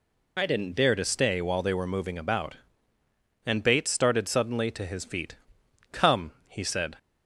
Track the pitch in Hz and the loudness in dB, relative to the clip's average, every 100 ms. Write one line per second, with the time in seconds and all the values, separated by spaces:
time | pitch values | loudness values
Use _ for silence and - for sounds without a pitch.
0 | _ _ _ - 185 120 92 90 131 98 | _ _ _ -6 0 0 -2 2 4 4
1 | 90 - 127 90 87 90 95 92 90 95 | 0 2 2 2 0 0 0 0 -2 -2
2 | 92 87 78 110 78 - _ _ _ _ | -4 -6 -4 -4 -4 -12 _ _ _ _
3 | _ _ _ _ - 110 117 127 - - | _ _ _ _ -4 0 4 2 2 2
4 | 123 117 101 127 113 120 113 - 92 92 | 2 2 0 0 0 -2 -2 -4 -8 -8
5 | - 92 78 - _ _ _ _ _ - | -6 -8 -10 -16 _ _ _ _ _ 2
6 | 175 113 78 _ _ - 92 95 80 - | 4 4 -2 _ _ -8 -4 -4 -4 -8
7 | _ _ | _ _